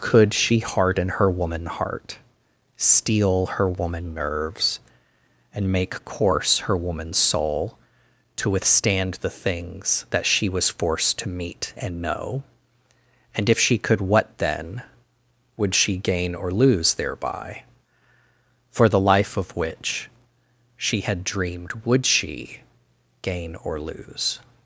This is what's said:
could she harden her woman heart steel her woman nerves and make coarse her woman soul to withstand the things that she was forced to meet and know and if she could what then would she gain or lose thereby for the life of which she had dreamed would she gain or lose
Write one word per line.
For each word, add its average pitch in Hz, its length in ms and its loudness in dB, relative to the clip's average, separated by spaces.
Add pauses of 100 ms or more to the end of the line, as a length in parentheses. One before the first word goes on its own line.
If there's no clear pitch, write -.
could 107 320 6
she - 260 2
harden 92 500 2
her 98 200 4
woman 85 380 -2
heart - 500 -6 (580)
steel 98 720 4
her 95 240 0
woman 85 460 -4
nerves 78 640 -2 (760)
and 98 180 0
make 92 340 -2
coarse - 560 2
her 104 140 0
woman 82 380 -4
soul 78 640 0 (600)
to - 120 -2
withstand 95 680 0
the 90 100 -4
things 87 800 -6
that 85 160 -2
she - 240 0
was 90 200 0
forced - 500 -2
to - 100 -6
meet 90 480 -8
and 85 240 -6
know 101 420 -4 (920)
and 104 120 0
if 113 120 4
she - 180 2
could 104 240 2
what 101 380 2
then 82 420 -4 (760)
would 101 200 0
she 92 240 0
gain 90 340 0
or 90 180 -4
lose 104 440 4
thereby - 680 -6 (1120)
for 113 180 4
the 98 100 4
life 98 380 4
of 92 180 -6
which - 540 -6 (680)
she - 260 -2
had 92 220 -2
dreamed 87 640 -4
would 131 220 4
she - 540 -2 (600)
gain 85 360 -6
or 80 220 -6
lose - 600 -8 (260)